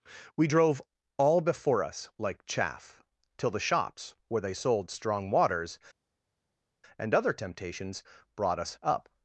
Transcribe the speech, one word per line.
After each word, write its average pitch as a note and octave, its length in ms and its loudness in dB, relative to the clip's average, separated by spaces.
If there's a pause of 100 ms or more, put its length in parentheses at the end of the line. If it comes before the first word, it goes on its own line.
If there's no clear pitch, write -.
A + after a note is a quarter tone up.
(340)
We D#3+ 120 4
drove D#3 360 4 (360)
all D3+ 240 6
before C#3+ 420 2
us - 340 -8
like G2+ 280 -6
chaff, - 580 -4 (340)
till B2 140 0
the G2 80 -4
shops, - 560 -2 (140)
where A2+ 120 0
they F#2+ 120 -4
sold G#2 380 0
strong G2+ 380 -4
waters, F#2 480 0 (1200)
and A2 160 0
other A3+ 180 2
temptations, F#2+ 720 -8 (320)
brought F2+ 240 0
us - 240 -8
up. - 260 -2 (160)